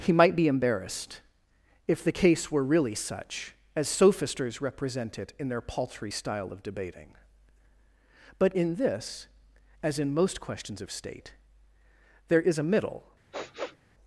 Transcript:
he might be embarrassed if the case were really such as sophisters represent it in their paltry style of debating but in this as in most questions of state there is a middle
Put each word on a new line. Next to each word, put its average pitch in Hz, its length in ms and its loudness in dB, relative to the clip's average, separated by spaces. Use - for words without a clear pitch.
he - 100 2
might 170 240 8
be 160 120 4
embarrassed 123 720 -2
if 165 160 0
the 165 80 2
case 165 400 4
were 147 120 0
really 135 320 2
such - 580 -10
as 151 120 -2
sophisters 147 720 2
represent 127 600 -6
it 98 180 -10
in 139 120 -6
their 120 120 -4
paltry - 480 -8
style 101 460 -6
of 95 100 -16
debating 92 540 -10
but 190 180 2
in 170 200 0
this 180 520 -4
as 151 160 -2
in 139 140 -2
most 180 260 0
questions 107 400 -10
of 98 100 -12
state - 440 -14
there 165 120 6
is 170 160 2
a 147 60 -2
middle - 460 -2